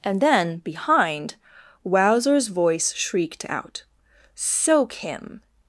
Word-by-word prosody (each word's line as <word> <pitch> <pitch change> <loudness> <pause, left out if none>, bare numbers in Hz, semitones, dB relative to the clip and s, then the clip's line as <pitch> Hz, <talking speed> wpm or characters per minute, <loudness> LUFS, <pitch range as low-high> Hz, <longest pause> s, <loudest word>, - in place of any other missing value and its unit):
And 195 -1 -3
then, 180 - +3
behind, 170 - -1 0.5
Wowzer's 225 +8 +3
voice 170 -3 0
shrieked 175 -5 -4
out: - - -8 0.5
"Soak 305 -7 +2
him! - - -11
195 Hz, 95 wpm, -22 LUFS, 170-270 Hz, 0.5 s, then